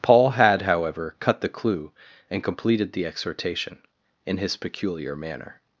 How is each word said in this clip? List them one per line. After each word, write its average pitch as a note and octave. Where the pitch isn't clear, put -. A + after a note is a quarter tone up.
Paul B2+
had A2
however E2
cut -
the G2+
clue F2
and F#2
completed G#2
the F2+
exhortation, -
in F#2+
his F#2
peculiar E2
manner. D2+